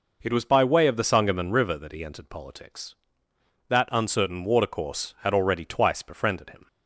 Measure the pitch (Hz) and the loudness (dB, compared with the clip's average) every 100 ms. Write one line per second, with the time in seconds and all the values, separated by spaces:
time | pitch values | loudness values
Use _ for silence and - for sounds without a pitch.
0 | _ _ 113 120 - 135 127 165 156 113 | _ _ -2 -2 4 4 4 4 4 2
1 | 110 117 104 90 87 120 104 76 76 80 | 2 2 2 0 0 0 0 -4 -8 -12
2 | 78 - 76 - 67 - - - - _ | -12 -14 -16 -14 -14 -18 -20 -18 -18 _
3 | _ _ _ _ _ _ _ 123 123 120 | _ _ _ _ _ _ _ 0 2 0
4 | 110 117 95 90 92 117 104 - 73 - | 0 0 -2 -2 2 2 2 -4 -8 -8
5 | - _ 101 101 95 85 80 - 104 - | -12 _ 0 2 2 -2 -4 0 0 0
6 | - - 110 92 - - - _ | -10 -4 -2 -2 -12 -20 -20 _